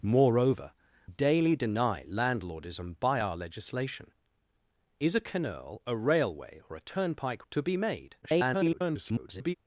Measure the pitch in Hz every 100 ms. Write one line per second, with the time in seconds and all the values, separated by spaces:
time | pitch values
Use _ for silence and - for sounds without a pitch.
0 | 101 123 135 117 131 127 69 _ _ _
1 | - 87 139 165 165 165 117 107 120 82
2 | 67 101 123 120 87 80 85 85 90 85
3 | 123 135 101 85 85 - - 127 131 -
4 | - _ _ _ _ _ _ _ _ _
5 | 156 208 - 180 139 76 65 104 - 117
6 | 123 160 120 76 62 78 - 78 - 190
7 | 185 156 131 117 - 147 147 185 214 110
8 | 64 - - 165 127 185 170 170 180 147
9 | - 117 - - 135 180